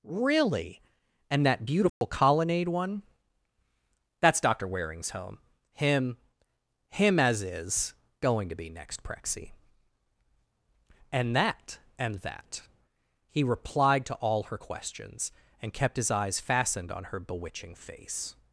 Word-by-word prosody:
"Really! 275 - +1 0.5
And 140 0 +3
that 130 -4 +3
beautiful 180 +6 +1
colonnade 165 +5 +4
one?" 185 +4 -2 1.2
"That's - - +8
Doctor 95 - +2
Waring's 85 -3 -5
home. - - -11 0.3
Him 140 -4 +1 0.7
Him 200 -4 +4
as 120 -7 +5
is 90 +2 -1 0.3
going 110 -8 +1
to - - -6
be 80 -1 -11
next 80 -2 -11
Prexy." - - -6 1.6
"And 125 -2 0
that? 130 - +1 0.2
And 115 -5 -2
that?" 95 - -10 0.6
He 150 - 0
replied 135 +2 +3
to - - -5
all 110 -2 0
her - - -9
questions, - - -7 0.3
and 110 - -7
kept 130 +1 -1
his 125 -4 +1
eyes 100 -2 0
fastened 125 -8 +1
on 100 -1 -8
her 95 - -8
bewitching 90 -1 -10
face. - - -8
125 Hz, 125 wpm, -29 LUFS, 100-145 Hz, 1.6 s, That's